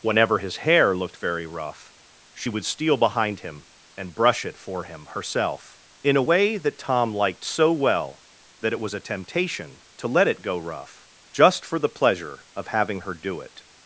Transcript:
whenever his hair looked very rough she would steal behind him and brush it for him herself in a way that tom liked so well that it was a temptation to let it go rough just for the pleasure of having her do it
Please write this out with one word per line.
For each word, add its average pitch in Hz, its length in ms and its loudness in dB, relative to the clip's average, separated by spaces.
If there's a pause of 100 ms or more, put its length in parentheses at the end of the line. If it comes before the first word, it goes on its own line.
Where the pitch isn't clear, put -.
whenever 110 360 4
his 92 180 -6
hair 147 400 4
looked 92 200 -6
very 85 280 -4
rough 78 480 -12 (400)
she - 160 -8
would 107 180 -4
steal 156 300 0
behind 107 460 0
him 73 240 -14 (320)
and 90 180 -10
brush 117 300 2
it 92 120 -10
for 92 280 -8
him 78 220 -16
herself 95 720 -6 (280)
in 139 100 4
a 139 80 4
way 190 380 2
that 147 200 -2
tom 120 360 0
liked 101 280 0
so 160 300 2
well 95 480 0 (400)
that 113 140 -2
it 110 60 -6
was 104 120 -4
a 98 80 -6
temptation 95 840 -6 (140)
to - 100 -8
let 160 220 4
it - 140 -4
go 92 160 -2
rough 80 500 -12 (240)
just 170 320 6
for 165 140 -4
the 147 100 0
pleasure 85 560 -2 (100)
of 98 140 -8
having 104 320 0
her 92 140 -8
do 85 260 -6
it - 240 -18 (220)